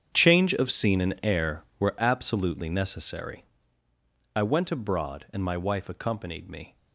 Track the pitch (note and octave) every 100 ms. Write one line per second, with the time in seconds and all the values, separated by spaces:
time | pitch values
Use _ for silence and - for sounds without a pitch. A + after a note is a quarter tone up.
0 | _ - E3+ F3 F#3 C#3+ B2+ - G#2+ F#2+
1 | F#2 F#2+ G#2+ F2+ D#2+ D#2 - _ G2+ -
2 | A#2 B2+ - G#2+ F#2 D#2 E2 F2+ F#2+ -
3 | - E2+ E2 - _ _ _ _ _ _
4 | _ _ _ G#2+ G#2 D3+ F3+ D3 G#2 F2+
5 | D2 C#2+ - G2 F#2 F2 F#2 G2+ - -
6 | A#2 G#2+ F2 E2 F#2 D#2+ - _ _